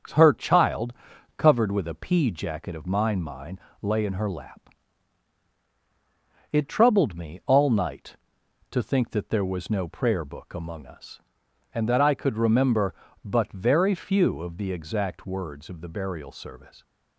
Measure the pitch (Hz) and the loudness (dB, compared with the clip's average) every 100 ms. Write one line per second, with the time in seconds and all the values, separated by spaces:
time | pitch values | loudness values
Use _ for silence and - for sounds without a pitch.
0 | - - 156 113 - 180 110 123 120 - | 0 6 6 6 2 4 4 0 -6 -8
1 | - - _ - 156 123 104 101 82 80 | -20 -20 _ 2 4 4 2 0 -4 -8
2 | - 180 131 85 87 78 - 80 82 98 | 0 2 2 -2 -6 -6 -8 -8 -2 0
3 | 110 101 78 67 71 95 - _ 104 110 | 0 -2 -4 -8 -10 -12 -14 _ -2 -2
4 | 104 95 107 82 67 - _ _ _ _ | -2 -2 -4 -6 -10 -20 _ _ _ _
5 | _ _ _ _ _ _ _ _ _ _ | _ _ _ _ _ _ _ _ _ _
6 | _ _ _ _ _ 151 143 - 240 208 | _ _ _ _ _ -2 0 4 4 6
7 | 127 82 78 80 - 135 143 107 82 67 | 0 -2 -12 -10 2 4 4 2 0 -6
8 | - - _ _ _ _ _ 127 - 135 | -18 -20 _ _ _ _ _ -4 0 -2
9 | 120 107 - 107 95 92 - 104 87 - | 0 -4 -2 -2 -2 -4 -2 -2 -4 -2
10 | 123 95 73 71 - 87 85 82 65 69 | 0 0 -4 -10 -10 -10 -8 -10 -14 -18
11 | - - _ _ _ _ _ 120 110 123 | -20 -20 _ _ _ _ _ -4 0 2
12 | 147 143 139 110 113 117 135 110 98 - | 2 2 -2 0 2 4 4 2 0 -4
13 | - _ 104 117 104 95 107 151 190 190 | -20 _ -2 -2 -2 -2 0 2 2 -2
14 | - 196 147 80 87 85 98 90 76 104 | -2 2 2 0 -8 -4 -4 -4 -4 -4
15 | 98 - 101 95 85 73 - 87 82 95 | -4 -6 -8 -6 -6 -10 -12 -12 -8 -6
16 | 98 82 69 - 69 65 67 - _ _ | -6 -6 -10 -14 -14 -16 -20 -20 _ _
17 | _ | _